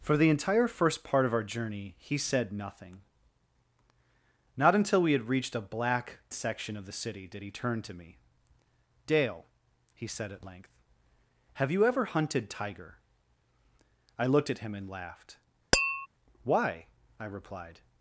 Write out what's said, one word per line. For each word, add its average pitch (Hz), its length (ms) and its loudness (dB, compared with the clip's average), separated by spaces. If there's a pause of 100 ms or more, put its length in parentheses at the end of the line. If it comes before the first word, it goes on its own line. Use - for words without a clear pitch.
For 151 160 2
the 160 120 8
entire 196 380 4
first - 360 0
part 131 240 4
of 113 60 0
our 113 100 2
journey 101 560 -6
he - 180 -6
said 123 340 0
nothing. 98 500 -10 (1600)
Not 151 160 8
until 202 280 4
we 165 100 4
had 120 180 2
reached 127 260 0
a 113 60 -2
black, 117 560 -4 (160)
section 113 440 -6
of 98 100 -12
the 98 60 -12
city 98 340 -10
did 101 160 -12
he 101 80 -10
turn 117 320 -4
to 101 100 -14
me. 85 240 -16 (880)
"Dale," 127 400 2 (480)
he - 140 -8
said 104 260 -8
at 92 120 -14
length, 92 340 -20 (760)
"have 139 180 -2
you 196 140 4
ever 247 220 2
hunted 151 420 0
tiger?" 92 520 -10 (1160)
I 120 80 0
looked 143 240 4
at 120 160 -4
him 107 80 -8
and 98 160 -10
laughed. 90 480 -12 (1080)
"Why?" 123 420 0 (340)
I 110 60 -8
replied. 92 560 -12 (200)